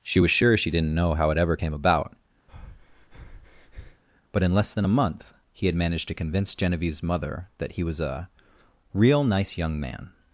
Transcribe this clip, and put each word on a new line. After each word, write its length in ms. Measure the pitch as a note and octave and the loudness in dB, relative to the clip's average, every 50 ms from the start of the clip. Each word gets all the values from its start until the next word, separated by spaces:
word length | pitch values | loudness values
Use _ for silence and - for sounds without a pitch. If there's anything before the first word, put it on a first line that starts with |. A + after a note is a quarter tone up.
| _ | _
She 160 | - - | 2 2
was 140 | F#2 E2+ E2 | 4 4 4
sure 260 | - - A#2 A#2+ A2+ | 4 4 4 4 4
she 140 | G#2 - E2 | 4 2 0
didn't 240 | D#2 E2+ D#2+ D#2 D#2 | 0 0 0 0 0
know 200 | E2 F2 E2+ D#2+ | 0 2 0 2
how 160 | D#2+ D#2+ D#2 | 2 2 2
it 60 | D2+ | 2
ever 200 | D#2+ F2 E2 D#2+ | 2 2 2 0
came 180 | - - D#2+ | -2 -2 -4
about; 420 | D2+ D2 C#2+ F#2 E2 D2+ - - - _ _ _ _ _ _ _ - - - - - - - _ - - - _ - - - - - - - - - - - - - - - - - _ _ _ _ _ _ _ | -4 0 2 2 2 2 0 -6 -12 _ _ _ _ _ _ _ -20 -20 -18 -18 -20 -20 -20 _ -20 -20 -20 _ -20 -20 -18 -18 -18 -20 -20 -20 -20 -20 -20 -20 -18 -18 -18 -18 -20 _ _ _ _ _ _ _
but 100 | - G#2 | 0 0
in 100 | F#2 F2 | 2 4
less 220 | F2+ G#2 G2+ - - | 4 2 2 0 0
than 100 | G#2+ | 0
a 60 | G2 | 2
month 460 | F#2+ G#2 C#3 C3 F2 D2 - - - _ _ _ _ | 2 2 2 2 0 -2 -6 -14 -20 _ _ _ _
he 140 | _ - F#2+ | _ -2 -2
had 100 | F#2 E2 | 0 2
managed 320 | F2 E2+ E2+ E2+ E2 - | 2 0 0 0 -2 -4
to 60 | - - | -6 -6
convince 420 | - F2 D#2+ D2+ G2 G2 - - | -6 -4 -2 -2 0 0 0 -2
Genevieve's 480 | - F#2+ F2+ F2+ D#2+ E2+ E2 D2+ - - | 0 0 0 0 0 -2 -2 -2 -2 -2
mother 460 | E2+ E2+ D#2+ C#2 D2 - D#2+ F#2 _ _ | -2 -2 -2 -2 -6 -8 -8 -12 _ _
that 160 | - - - - | -10 -10 -8 -4
he 100 | - F2 | -4 -4
was 160 | E2 D#2+ D#2 | -4 -2 -4
a" 300 | D#2+ C2+ C2 C#2+ F2 - _ _ _ _ _ _ _ _ _ _ _ _ - | -4 -4 -4 -8 -10 -12 _ _ _ _ _ _ _ _ _ _ _ _ 0
real 300 | F#2+ A2 B2+ C#3+ D3 C#3+ | 4 4 6 6 4 2
nice 340 | B2 G2+ G2 G2 - - | 2 2 0 0 -2 -2
young 220 | - E2 D#2+ D#2 D2+ | -2 -2 -2 -2 -4
man." 320 | C#2+ B1+ - - - - _ _ _ _ | -6 -6 -8 -12 -16 -18 _ _ _ _